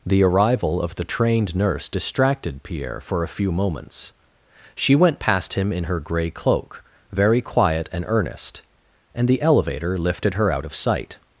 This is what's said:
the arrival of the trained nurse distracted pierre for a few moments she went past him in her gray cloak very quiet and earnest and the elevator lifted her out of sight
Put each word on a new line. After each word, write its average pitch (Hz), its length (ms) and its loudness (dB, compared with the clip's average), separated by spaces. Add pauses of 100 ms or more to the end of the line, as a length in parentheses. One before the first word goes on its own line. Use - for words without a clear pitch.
the 98 200 4
arrival 92 580 2
of 80 140 -4
the 90 80 -6
trained 113 520 0
nurse 92 320 0
distracted 98 760 -2
pierre 65 360 -8
for 87 220 -4
a 82 120 -4
few 98 180 -2
moments - 640 -4 (600)
she - 220 2
went 165 240 4
past 95 340 0
him 101 180 0
in 90 120 -2
her 82 160 -2
gray 82 320 -2
cloak - 520 -2 (280)
very 104 280 4
quiet 87 540 0
and 90 140 -4
earnest - 560 -4 (500)
and 123 140 0
the 127 160 2
elevator 90 560 2
lifted 85 360 0
her 101 160 2
out 71 140 -2
of 73 80 -10
sight - 460 -2 (220)